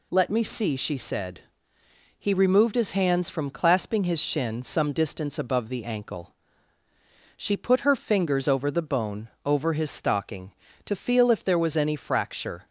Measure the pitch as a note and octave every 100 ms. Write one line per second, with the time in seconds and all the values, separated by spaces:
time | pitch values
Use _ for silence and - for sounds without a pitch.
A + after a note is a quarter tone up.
0 | _ F#3 F#3 G#3+ A3+ - G3+ C3+ - C#3
1 | - A#2 F#2 F2+ _ _ _ _ _ _
2 | _ _ G#3 F#3+ F#3+ F#3+ A3+ A#3+ A3 G3
3 | F#3 F3+ F3 - C#3+ - E3 F#3 - A3
4 | F3 E3 - D3+ A#2+ A2+ B2+ E3 D3 C#3+
5 | D#3+ - D3 - B2+ B2+ A2+ B2+ G#2+ G#2+
6 | - F#2 F2 _ _ _ _ _ _ _
7 | _ _ _ _ - G3+ - B3 C#4+ C4+
8 | - G3+ E3 C#3 C3+ C3+ C#3+ D3+ D#3 C3
9 | G#2+ G2+ A2+ _ C#3+ D3 D#3 D3+ D3+ -
10 | C#3+ G#2 - G2 F#2 _ _ _ - G3+
11 | - B3 A#3+ A3 - F3 E3 D3+ D3+ D3+
12 | - B2+ G2+ - A2 F2 -